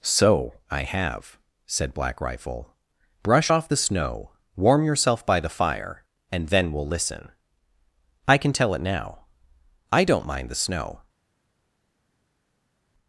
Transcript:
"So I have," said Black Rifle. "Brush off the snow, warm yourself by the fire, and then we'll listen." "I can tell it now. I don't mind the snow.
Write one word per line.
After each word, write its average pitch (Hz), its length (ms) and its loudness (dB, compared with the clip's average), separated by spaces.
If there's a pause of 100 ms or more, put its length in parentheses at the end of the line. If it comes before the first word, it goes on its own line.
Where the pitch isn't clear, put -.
"So 82 540 2 (160)
I 71 120 -4
have," 67 560 -6 (280)
said - 280 -4
Black 65 280 -6
Rifle. 62 520 -8 (480)
"Brush 135 300 2
off 165 220 0
the 147 80 0
snow, 62 560 -4 (240)
warm 135 260 6
yourself 139 420 0
by 90 140 4
the 80 100 -4
fire, 64 540 -4 (300)
and 85 160 -4
then 90 240 2
we'll 73 140 -4
listen." - 440 -6 (960)
"I 139 100 6
can 143 140 0
tell 113 240 0
it 65 60 -4
now. 82 460 -6 (680)
I 170 100 4
don't 160 240 2
mind 65 220 -6
the - 60 -10
snow. 69 480 -6 (2000)